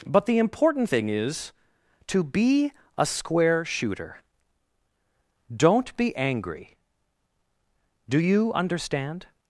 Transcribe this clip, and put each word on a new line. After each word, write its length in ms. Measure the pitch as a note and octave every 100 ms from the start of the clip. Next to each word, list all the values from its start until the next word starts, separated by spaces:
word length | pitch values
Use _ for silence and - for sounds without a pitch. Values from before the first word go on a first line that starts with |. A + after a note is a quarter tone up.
But 200 | - F3+
the 120 | A3 A3+
important 520 | A3+ - D#4+ D4 A#3
thing 220 | A#2+ G#2+
is 420 | G#2+ A2+ D#3+ - _ _ _ _ _ -
to 160 | F#3+
be 480 | D3+ F3+ A#3+ C#4 C#4+ - _ -
a 80 | D3
square 600 | - - E3 E3 E3 E3
shooter. 520 | - A#2 F#2+ E2 - _ _ _ _ _ _ _ _ _ _ _ _ _
Don't 420 | A2+ D#3+ A3+ B3+ -
be 200 | A#3+ -
angry. 600 | C3+ B2 F#2 D#2 - _ _ _ _ _ _ _ _ _ _ _ _ _ -
Do 120 | C#3
you 320 | F3 G3+ A3+
understand?" 760 | - F3+ F3 - C#3+ C#3 E3+ - _